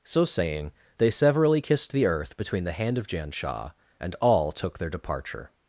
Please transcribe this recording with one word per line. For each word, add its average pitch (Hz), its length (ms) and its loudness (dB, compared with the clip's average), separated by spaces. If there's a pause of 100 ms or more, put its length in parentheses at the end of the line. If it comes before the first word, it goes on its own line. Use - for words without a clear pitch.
So 170 220 2
saying, 76 460 -2 (260)
they 117 140 4
severally 151 500 4
kissed - 340 0
the 135 140 2
earth 80 320 -2
between 101 260 -2
the 85 80 -2
hand 110 260 -2
of 113 100 -4
Janshah 71 640 -6 (260)
and 87 220 -6
all 85 300 4
took - 280 -6
their 85 100 -4
departure. 67 640 -8 (180)